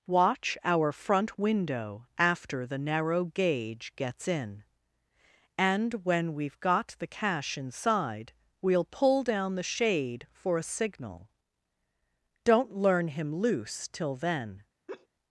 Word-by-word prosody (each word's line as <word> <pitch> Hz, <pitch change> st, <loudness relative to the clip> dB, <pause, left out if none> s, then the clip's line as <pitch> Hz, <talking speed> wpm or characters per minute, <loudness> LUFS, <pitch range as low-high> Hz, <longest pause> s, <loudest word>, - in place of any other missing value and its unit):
Watch 180 Hz, +7 st, +3 dB
our 165 Hz, -4 st, +3 dB
front 200 Hz, -, 0 dB
window 135 Hz, -, -1 dB
after 170 Hz, -7 st, +2 dB
the 135 Hz, +2 st, -6 dB
narrow 160 Hz, +5 st, 0 dB
gauge 130 Hz, -, -2 dB
gets 125 Hz, +2 st, -6 dB
in, 115 Hz, -, -3 dB, 0.9 s
and 195 Hz, +3 st, +2 dB
when 170 Hz, -2 st, +1 dB
we've 145 Hz, -2 st, -6 dB
got 185 Hz, +4 st, +1 dB
the 170 Hz, -, -6 dB
cash 165 Hz, -5 st, -2 dB
inside 130 Hz, -, -2 dB, 0.3 s
we'll 185 Hz, -2 st, +3 dB
pull 270 Hz, -, +3 dB
down 195 Hz, -6 st, 0 dB
the 180 Hz, -, -3 dB
shade 150 Hz, -, 0 dB
for 180 Hz, -3 st, -1 dB
a 165 Hz, -, -3 dB
signal. 115 Hz, -, -5 dB, 1.1 s
Don't 230 Hz, -1 st, +5 dB
learn 185 Hz, -4 st, +3 dB
him 155 Hz, 0 st, -5 dB
loose 215 Hz, +4 st, -1 dB
till 145 Hz, -6 st, -5 dB
then. 125 Hz, -, -4 dB
170 Hz, 120 wpm, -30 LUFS, 135-195 Hz, 1.1 s, Don't